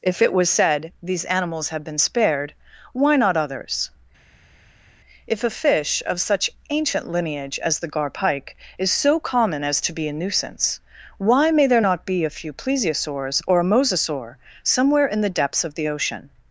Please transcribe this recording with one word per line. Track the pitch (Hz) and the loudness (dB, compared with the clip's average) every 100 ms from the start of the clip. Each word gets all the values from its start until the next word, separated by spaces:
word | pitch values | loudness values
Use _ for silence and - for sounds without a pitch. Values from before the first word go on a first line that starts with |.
If, | 185 175 | -2 2
it | 220 | 2
was | 180 175 | 4 2
said, | 214 180 151 160 - | 2 2 2 -4 -12
these | 175 180 | -6 -6
animals | 180 185 175 160 151 | -2 -2 -2 -6 -6
have | 156 | -6
been | 151 151 | -6 -2
spared, | - 240 196 143 143 _ - - - | -2 2 2 0 -4 _ -20 -20 -12
why | 254 285 294 | 0 2 4
not | 214 165 | 4 2
others? | 147 131 - - - - - _ _ - _ - - _ - _ - - - | -2 -6 -8 -6 -6 -10 -20 _ _ -20 _ -20 -20 _ -20 _ -20 -20 -6
If | 214 | -2
a | 233 | -2
fish | - 311 165 147 - - | 0 2 2 0 -4 -2
of | 180 | -4
such | - 202 - - - | 0 0 0 -6 -4
ancient | 294 - 180 - | -2 -2 -4 -2
lineage | 170 170 147 139 - | -4 -2 -4 -6 -4
as | - 160 | -2 -2
the | 156 | -4
Gar | 151 143 | -4 -4
Pike | - 190 139 - - - - | -2 -2 -2 -8 -20 -20 -4
is | 190 | -2
so | - 285 320 | 2 2 2
common | - 247 220 147 | 0 0 2 0
as | 147 143 | -2 -2
to | - | -2
be | 160 151 | -4 -4
a | |
nuisance, | 147 185 - - - - - _ - - - | -4 -2 -2 -4 -6 -6 -6 _ -20 -20 -2
why | 196 254 320 | 2 4 6
may | 311 277 | 4 6
there | 240 | 6
not | 202 180 | 4 0
be | - 185 | 0 0
a | 156 | 0
few | - 160 | -4 -12
Plesiosaurs | 147 254 277 196 147 - 139 135 139 - | -6 -2 0 0 -2 -4 -4 -4 -4 2
or | 175 | 2
a | |
Mosasaur | 180 220 277 175 - 143 117 - - - | 4 2 2 -2 -2 -6 -8 -16 -20 -8
somewhere | - - 277 294 285 | -2 2 4 4 2
in | 214 | 2
the | 208 170 | 0 0
depths | 143 - | -2 -2
of | 160 | -4
the | 147 151 | -4 -4
ocean? | 147 - 110 - _ _ | -2 -4 -6 -14 _ _